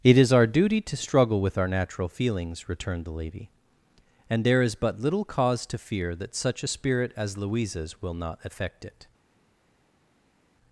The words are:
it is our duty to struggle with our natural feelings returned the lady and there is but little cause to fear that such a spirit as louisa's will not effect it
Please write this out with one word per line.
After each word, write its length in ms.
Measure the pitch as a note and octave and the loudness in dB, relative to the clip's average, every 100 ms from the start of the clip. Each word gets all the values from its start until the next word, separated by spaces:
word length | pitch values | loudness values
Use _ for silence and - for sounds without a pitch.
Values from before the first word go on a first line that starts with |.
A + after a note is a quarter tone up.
it 140 | B2+ B2 | 8 8
is 160 | A#2+ | 8
our 140 | B2+ A2+ | 6 6
duty 340 | D3 G3+ G#3+ | 4 2 0
to 160 | - D3 | -4 -10
struggle 440 | - C#3 A#2 G#2 | 2 4 4 2
with 180 | F#2+ G2 | 0 0
our 80 | F#2 | 0
natural 400 | F#2+ F2+ - F2+ | 0 -2 -4 -6
feelings 600 | - B2 G2 E2+ E2 - | -2 -2 -2 -6 -10 -10
returned 380 | F2+ - F2 | -8 -6 -6
the 60 | E2 | -6
lady 400 | D#2+ D#2+ G2 A2 _ _ _ _ _ _ _ _ | -8 -10 -10 -18 _ _ _ _ _ _ _ _
and 120 | A2+ | 0
there 200 | A2+ B2+ | 2 2
is 100 | B2 | 2
but 260 | - A#2 G2+ | 0 -4 -2
little 240 | C3 G3 | -4 -4
cause 440 | G3+ - B2 B2 - | -4 -2 0 -2 -6
to 100 | A2+ | -10
fear 380 | - G2+ F2 | -6 -4 -4
that 200 | F2 G2+ | -6 -10
such 280 | - C3 - | -4 -4 -4
a 40 | A#2 | -8
spirit 460 | - C3+ B2 B2 - | -6 -2 -2 -2 -6
as 180 | G#2 G2+ | -8 -6
louisa's 680 | G2 A#2 G#2+ F2 D#2+ - | -4 -4 -4 -6 -10 -8
will 120 | F#2 | -8
not 260 | E2+ E2 E2 F#2+ | -6 -8 -8 -14
effect 400 | - F#2 _ - | -8 -10 _ -18
it 220 | _ - _ _ _ _ _ _ _ _ _ _ _ _ _ _ _ _ | _ -20 _ _ _ _ _ _ _ _ _ _ _ _ _ _ _ _